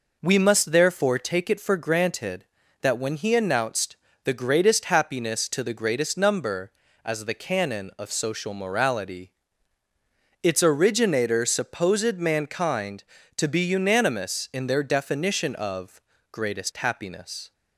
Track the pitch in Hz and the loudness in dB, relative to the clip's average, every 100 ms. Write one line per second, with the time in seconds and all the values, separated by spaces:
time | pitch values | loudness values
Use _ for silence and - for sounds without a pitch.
0 | _ _ 156 196 196 208 - 160 180 - | _ _ 4 6 6 4 4 6 6 4
1 | 135 127 - 175 180 202 - 190 147 165 | 0 0 0 -4 -2 -4 0 -2 0 0
2 | 180 - 104 92 _ _ _ _ 135 120 | 0 -2 -8 -8 _ _ _ _ 0 0
3 | 135 151 214 233 208 127 113 - - - | -2 -4 0 2 2 0 0 -4 -6 -8
4 | _ _ - 120 123 147 196 220 - 170 | _ _ -6 -4 0 4 4 2 2 0
5 | 147 131 113 110 - - 117 113 110 123 | 2 -6 -6 -4 -4 -4 -6 -4 -2 -2
6 | 151 - 202 202 117 95 95 _ _ _ | -2 2 2 2 -4 -6 -8 _ _ _
7 | 113 110 110 110 - 185 165 107 95 - | -8 -6 -6 -8 -4 -2 -2 -4 -10 -12
8 | 101 - 113 110 110 101 95 98 131 117 | -8 -4 -4 -6 -8 -8 -4 0 0 0
9 | 92 92 90 _ _ _ _ _ _ _ | -6 -12 -14 _ _ _ _ _ _ _
10 | _ _ _ _ 180 - 170 143 196 220 | _ _ _ _ 0 4 4 6 2 4
11 | 220 139 117 113 120 - 123 - 175 208 | 2 2 2 2 2 -2 -4 0 2 2
12 | 226 185 170 156 147 - 170 120 101 101 | 0 0 0 0 -2 -4 -2 -2 -4 -10
13 | _ - _ - 151 160 180 190 190 226 | _ -20 _ -4 0 0 0 0 2 2
14 | 208 110 95 - - 131 131 135 139 139 | 2 -2 -4 -6 -6 -6 -2 -2 2 -2
15 | - 143 185 196 151 - 104 95 92 - | 0 -2 -2 -2 -4 -4 -6 -6 -10 -20
16 | _ _ _ - 107 98 92 - 123 - | _ _ _ -6 -4 -4 -8 -4 -4 -4
17 | 98 87 92 - - _ _ | -10 -12 -14 -14 -16 _ _